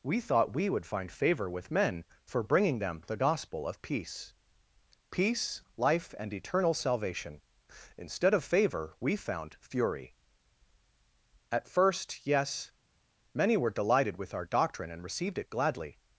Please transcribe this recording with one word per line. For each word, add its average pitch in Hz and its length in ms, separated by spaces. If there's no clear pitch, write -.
We 170 160
thought 117 360
we 185 120
would 117 200
find 92 240
favor 135 360
with 90 220
men 151 360
for - 160
bringing 143 380
them 85 260
the 110 160
Gospel 127 480
of - 140
peace - 520
peace, - 500
life, 151 420
and 104 140
eternal 165 420
salvation. 104 680
Instead 175 360
of 165 120
favor, 131 560
we 139 160
found 82 420
fury. 87 560
At 120 160
first, - 580
yes, 139 460
many 202 240
were 120 140
delighted 107 480
with 98 160
our 90 100
doctrine 95 460
and 85 120
received 175 360
it 87 100
gladly. 143 480